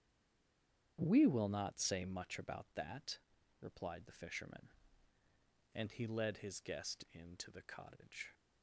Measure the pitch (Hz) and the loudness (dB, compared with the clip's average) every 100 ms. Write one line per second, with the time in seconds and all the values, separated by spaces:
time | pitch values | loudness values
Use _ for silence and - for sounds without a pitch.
0 | _ _ _ _ _ _ _ _ _ - | _ _ _ _ _ _ _ _ _ -2
1 | 160 247 285 123 101 101 101 - - 95 | 8 10 10 8 4 4 0 0 0 2
2 | 92 92 90 - - - - - 76 123 | 0 -4 -4 -6 -6 -8 -6 -6 -6 -6
3 | - - _ - _ _ 117 - 90 85 | -8 -10 _ -20 _ _ -12 -6 -6 -6
4 | - - 85 - 85 - - - - - | -12 -12 -8 -8 -8 -14 -16 -20 -20 -20
5 | - _ _ _ _ _ _ - 107 - | -20 _ _ _ _ _ _ -6 -6 -4
6 | 113 113 110 101 104 - - 80 - - | -2 0 0 -2 -8 -6 -6 -4 -4 -8
7 | - 82 85 87 - 92 - - 87 - | -12 -14 -14 -10 -10 -10 -12 -12 -12 -16
8 | - - - - _ _ | -16 -12 -12 -14 _ _